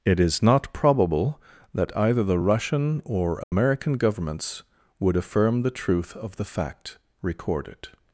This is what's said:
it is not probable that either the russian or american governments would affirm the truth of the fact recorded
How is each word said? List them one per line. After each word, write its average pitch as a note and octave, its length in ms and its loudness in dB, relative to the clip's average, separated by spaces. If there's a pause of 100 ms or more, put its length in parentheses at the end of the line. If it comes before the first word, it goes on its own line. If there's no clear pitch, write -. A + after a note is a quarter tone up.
it F#2 160 4
is F2 220 2
not B2 320 4
probable A2+ 640 2 (340)
that F2 220 -2
either A2+ 280 2
the F#2 160 2
russian C#3+ 680 0
or F2 360 -2
american C3+ 540 0
governments F#2 680 -4 (340)
would F#2 180 2
affirm A2 460 0
the B2+ 80 -2
truth F2+ 460 -2
of G#2 200 -10
the G#2 80 -8
fact - 540 -8 (240)
recorded - 680 -6 (240)